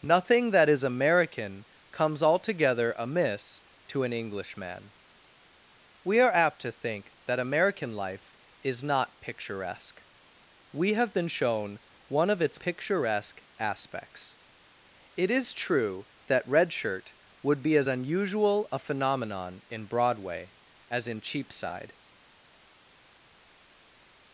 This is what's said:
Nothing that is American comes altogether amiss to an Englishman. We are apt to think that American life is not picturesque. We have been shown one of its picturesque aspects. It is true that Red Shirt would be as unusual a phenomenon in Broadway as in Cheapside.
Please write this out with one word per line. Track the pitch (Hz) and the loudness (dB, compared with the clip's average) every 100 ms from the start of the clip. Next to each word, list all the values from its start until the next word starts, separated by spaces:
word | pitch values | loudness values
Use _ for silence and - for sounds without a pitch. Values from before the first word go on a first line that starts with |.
Nothing | 143 175 - 240 240 | 4 2 4 0 4
that | 190 151 | 6 6
is | 143 | 4
American | 131 123 143 175 165 - 104 98 - - - | 2 2 4 4 2 -2 -8 -10 -18 -20 -18
comes | - 156 151 | -2 0 4
altogether | 156 180 - 180 143 120 117 110 | 4 4 0 2 2 4 0 0
amiss | 117 165 143 104 - - - - - | -2 0 0 -2 -6 -10 -16 -20 -6
to | 139 | -2
an | 127 | 0
Englishman. | 117 113 101 95 - 90 92 101 - - - - - - - - - - - | -2 -4 -6 -8 -10 -10 -12 -16 -20 -20 -20 -20 -20 -20 -20 -20 -20 -20 -8
We | 175 220 | 2 4
are | 247 | 6
apt | 175 156 - | 6 4 2
to | 123 | -8
think | - 120 104 - - - | -4 -6 -6 -10 -12 -4
that | 123 | -2
American | 127 147 196 196 131 | 0 2 2 0 -8
life | 107 95 98 - - - - | -6 -6 -8 -14 -20 -20 -6
is | 135 123 | -4 -4
not | 143 139 - - | 0 0 0 -6
picturesque. | - - - 98 90 92 - - - - - - - - - | -14 -12 -10 -6 -6 -8 -10 -12 -20 -20 -20 -20 -20 -20 -14
We | 139 190 | -2 0
have | 214 233 | 2 0
been | 180 170 | 0 -2
shown | - 127 110 104 104 - - - | 0 0 0 -4 -10 -18 -20 -4
one | 139 180 | 0 2
of | 202 | 2
its | 156 - | 0 -2
picturesque | 180 170 - 190 117 104 - - - - | -6 -6 -4 -2 0 -2 -4 -10 -20 -6
aspects. | 110 98 - - - - - - - - - - - - - - | -4 -4 -6 -10 -12 -12 -12 -14 -20 -20 -20 -20 -20 -20 -14 -4
It | 180 | 0
is | 254 240 | 2 2
true | - - 143 107 92 - - - | 0 0 2 0 -4 -14 -20 0
that | 131 - | 0 4
Red | 147 175 | 2 4
Shirt | - 110 95 - - - - | 0 -4 -6 -10 -20 -20 -6
would | 135 147 | 0 2
be | 143 | 4
as | 151 135 | 4 4
unusual | 127 131 175 202 208 208 208 214 | -2 -2 -2 -2 2 2 2 -2
a | 135 | -6
phenomenon | - 139 135 135 110 98 90 92 - | -4 -2 0 0 -4 -6 -8 -12 -12
in | 113 | -12
Broadway | 104 117 120 113 95 85 90 - - - - | -4 2 2 0 -6 -8 -10 -20 -20 -20 -6
as | 120 117 | -6 -4
in | 110 | -6
Cheapside. | - 147 131 - 90 87 - - - - - - - - - - - - - - - - - - - - - - - - - | -6 -6 -4 -4 -4 -8 -14 -18 -20 -20 -20 -20 -20 -20 -20 -20 -20 -20 -20 -20 -20 -20 -20 -20 -20 -20 -20 -20 -20 -20 -20